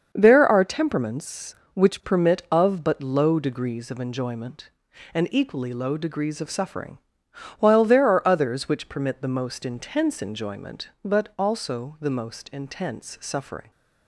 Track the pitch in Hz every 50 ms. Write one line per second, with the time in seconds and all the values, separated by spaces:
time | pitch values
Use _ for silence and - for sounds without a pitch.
0 | _ _ _ - 196 220 247 294 285 - 220 196 190 - - - 320 302 - 151
1 | 123 107 117 143 - - - - - - - _ _ _ _ 190 185 196 - -
2 | _ - 196 180 170 170 180 175 - _ - 165 180 202 196 175 143 160 147 -
3 | 139 131 131 139 147 156 165 160 139 139 120 123 127 123 117 117 120 - 127 120
4 | 123 123 120 127 127 123 120 113 117 127 143 - - _ _ _ _ _ _ -
5 | - - - 165 175 170 - 269 277 277 - 139 123 123 123 120 127 131 147 160
6 | 160 160 147 143 151 151 151 - 160 - - - 190 - - - - - - -
7 | _ _ _ _ _ _ _ - - - - _ - 214 220 220 226 214 247 262
8 | 285 233 190 180 - 185 185 160 147 120 120 135 - - 151 - - _ - 147
9 | 139 135 127 _ - 131 127 131 127 120 - - - 131 120 120 - - - 294
10 | 320 311 - - 104 98 107 107 110 101 101 101 95 - 117 - - - _ _
11 | - 196 202 - 214 - _ - 196 202 226 220 - - 127 120 120 139 156 156
12 | 156 147 131 123 113 113 - - - - - 139 139 135 - - 185 151 110 -
13 | - - - _ - - - 143 135 - - - - - _ _ _ _ _ _
14 | _